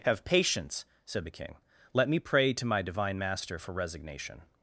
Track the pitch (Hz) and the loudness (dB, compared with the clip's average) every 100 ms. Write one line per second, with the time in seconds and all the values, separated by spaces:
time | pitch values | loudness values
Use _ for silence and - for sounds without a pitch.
0 | - 110 - 180 180 - 71 - - _ | 2 0 4 4 4 0 -4 -8 -10 _
1 | - 104 82 - - - _ _ - 127 | -6 -6 -6 -10 -14 -14 _ _ -2 2
2 | 127 156 - 143 131 123 120 104 92 92 | 2 2 4 4 4 2 0 0 0 -2
3 | 101 95 95 95 - 85 - 90 87 82 | 0 0 -2 -4 -4 -8 -6 -4 -4 -6
4 | 78 69 - 55 - _ | -10 -10 -10 -12 -18 _